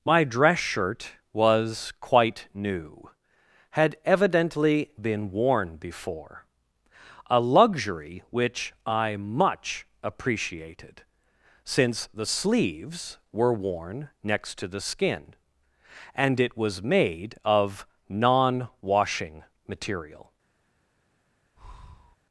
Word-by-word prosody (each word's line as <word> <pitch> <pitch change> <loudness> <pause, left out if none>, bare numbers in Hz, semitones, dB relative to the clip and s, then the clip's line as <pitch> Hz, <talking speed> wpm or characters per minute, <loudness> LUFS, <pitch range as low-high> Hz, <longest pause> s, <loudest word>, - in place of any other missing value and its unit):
My 160 +2 +6
dress 150 +6 +5
shirt - - -2 0.2
was 110 +1 +2
quite 115 -3 +3
new, 95 -7 -7 0.6
had 155 -1 +2
evidently 165 -6 +3
been 105 -2 -3
worn 105 -6 +1
before, 85 +2 -11 0.9
a 125 - +6
luxury 115 - +3
which 120 +1 -2
I 110 -1 0
much 100 +1 -1 0.2
appreciated, 80 -1 -6 0.6
since 120 -6 +1
the 110 +1 -7
sleeves 190 -5 -1
were 120 +4 +2
worn 95 - -6
next 105 -1 -3
to 100 - -6
the 100 +2 -8
skin - - -3 0.8
and 130 -1 +2
it 125 -1 +1
was 105 -4 -3
made 110 - +1
of 100 -1 +2 0.2
non 125 +4 +3
washing 95 -5 0 0.2
material. - - -9
110 Hz, 90 wpm, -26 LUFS, 100-135 Hz, 0.9 s, My